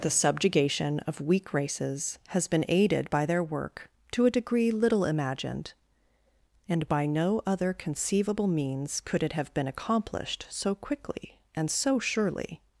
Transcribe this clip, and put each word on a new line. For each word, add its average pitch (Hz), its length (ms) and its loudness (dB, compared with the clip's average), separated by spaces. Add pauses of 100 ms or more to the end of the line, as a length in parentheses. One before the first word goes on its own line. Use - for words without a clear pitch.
The 160 80 0
subjugation 147 920 2
of - 200 -6
weak 175 320 0
races 139 640 -2 (120)
has - 180 0
been 160 200 2
aided 165 440 4
by 151 160 0
their 175 160 0
work 156 460 -8 (240)
to 240 120 4
a 247 60 6
degree 233 400 2
little 220 340 2
imagined; 135 680 -2 (920)
and 170 200 0
by 147 180 2
no 165 400 0
other 185 260 0
conceivable 202 760 0
means 139 520 -2
could - 220 -2
it 156 120 -2
have 151 200 -4
been 139 140 0
accomplished - 840 -4
so - 240 -2
quickly - 680 -8 (160)
and 156 140 0
so 269 300 2
surely. - 600 -2 (200)